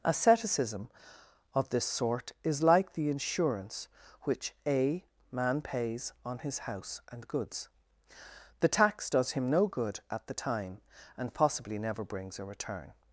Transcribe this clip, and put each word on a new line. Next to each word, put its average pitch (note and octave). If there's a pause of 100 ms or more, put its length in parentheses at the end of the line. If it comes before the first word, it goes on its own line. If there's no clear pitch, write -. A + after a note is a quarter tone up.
Asceticism C#3 (640)
of C3+
this B2
sort A#2+ (120)
is D3+
like F3
the D3
insurance C#3 (340)
which - (100)
a. C#3+ (260)
man B2+
pays A#2+ (140)
on B2
his C#3
house - (100)
and A#2
goods. - (920)
The E3+
tax -
does C3
him B2+
no F3
good A#2 (100)
at -
the C3
time, G#2 (380)
and B2
possibly A#2+
never G#2+
brings F#2+
a G2
return. G2 (200)